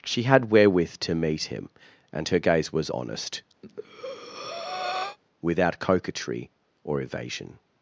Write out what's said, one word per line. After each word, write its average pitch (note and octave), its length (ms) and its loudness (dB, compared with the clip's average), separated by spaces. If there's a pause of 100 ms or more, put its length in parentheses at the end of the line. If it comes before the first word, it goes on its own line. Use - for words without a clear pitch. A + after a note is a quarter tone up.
She - 200 -4
had B2+ 260 6
wherewith G2+ 520 6
to E2+ 140 -2
meet D#2+ 300 0
him, G#1 240 -10 (420)
and D2+ 180 -4
her F2+ 100 4
gaze E2 340 2
was D#2 160 -2
honest, - 560 -8 (2000)
without E2+ 380 0
coquetry C2 720 -4 (340)
or D2 160 -2
evasion. A#1+ 580 -10 (220)